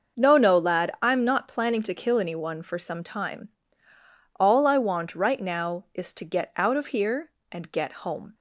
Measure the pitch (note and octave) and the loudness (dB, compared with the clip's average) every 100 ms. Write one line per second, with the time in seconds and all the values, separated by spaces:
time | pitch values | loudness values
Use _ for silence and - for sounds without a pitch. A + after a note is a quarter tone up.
0 | _ - C4+ D4 A3 F3+ E3+ E3+ F3 - | _ 2 6 8 8 6 4 0 -2 -2
1 | A#3+ B3+ A#3+ C4+ - - A#3 A3+ G#3+ F3 | 0 2 2 0 -4 -4 -2 -2 -4 -4
2 | A#3+ A#3+ F3 E3 D#3+ D#3+ E3 F3 - E3+ | -2 0 -2 -6 -8 -8 -8 -10 -8 -10
3 | F3 G#3 F#3 - G#3+ _ _ _ _ _ | -8 -8 -8 -8 -18 _ _ _ _ _
4 | _ _ _ _ F#3+ B3 D4 C#4 A3 F3 | _ _ _ _ 4 6 4 2 2 -2
5 | E3 D#3+ G#3 C4+ F#3 E3+ E3+ F3 _ - | -4 -2 -2 -2 -4 -4 -4 -6 _ -8
6 | F3+ - E3 F3+ - - G3 C#4 C#4+ A3+ | -8 -10 -4 -4 -4 -2 0 0 -2 -2
7 | G3+ C4 E4 _ _ F3 E3 E3 D3+ - | -2 -4 -8 _ _ -14 -6 -6 -6 -8
8 | F3+ D#3 C#3+ _ | -8 -8 -12 _